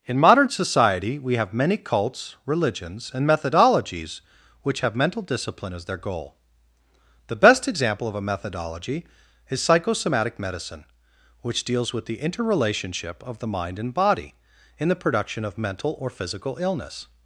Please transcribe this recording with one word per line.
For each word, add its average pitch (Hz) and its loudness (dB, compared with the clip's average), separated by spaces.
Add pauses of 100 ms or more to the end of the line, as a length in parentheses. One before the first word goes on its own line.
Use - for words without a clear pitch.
In 127 0
modern 202 8
society 113 2
we 127 0
have 107 -2
many 151 2
cults, - -2 (120)
religions 117 -2
and 131 0
methodologies 151 2 (420)
which 139 -2
have 110 -2
mental 165 0
discipline 113 -6
as 85 -10
their 95 -6
goal. 85 -8 (880)
The 113 -6
best 247 8
example 123 -2
of 101 -4
a 101 -2
methodology 92 -6 (440)
is 131 -4
psychosomatic 165 2
medicine 90 -8 (560)
which 120 -4
deals 123 -2
with 113 -6
the 113 -8
interrelationship 120 -2
of 123 -10
the 117 -6
mind 90 -4
and 120 -6
body 180 0 (460)
in 156 0
the 185 2
production 113 -2
of 101 -6
mental 107 -4
or 131 -4
physical 107 -8
illness. 180 -6 (180)